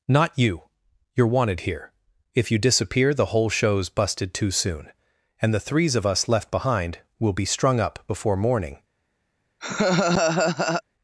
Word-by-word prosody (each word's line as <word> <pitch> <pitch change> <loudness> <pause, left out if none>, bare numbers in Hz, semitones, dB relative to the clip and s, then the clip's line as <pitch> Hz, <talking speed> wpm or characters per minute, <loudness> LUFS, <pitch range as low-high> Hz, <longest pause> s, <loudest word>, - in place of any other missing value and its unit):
"Not 145 +6 +4
you. 115 -10 +1 0.5
You're 125 -2 +4
wanted 110 -8 +1
here. - - -7 0.4
If 120 -1 0
you 115 - +4
disappear 125 +4 +3
the 145 - +1
whole 110 0 +1
show's 100 -5 +1
busted 100 -1 -2
too 105 -1 -2
soon, 85 -4 -2 0.5
and 110 -1 +2
the 105 - +1
threes 155 +4 0
of 110 - -1
us 95 +1 +2
left 115 -3 0
behind 95 -11 -2 0.2
will 110 -4 0
be 100 +1 -3
strung 130 +4 +2
up 105 - -4
before 100 - -2
morning 100 - -2
110 Hz, 145 wpm, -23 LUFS, 95-125 Hz, 0.5 s, Not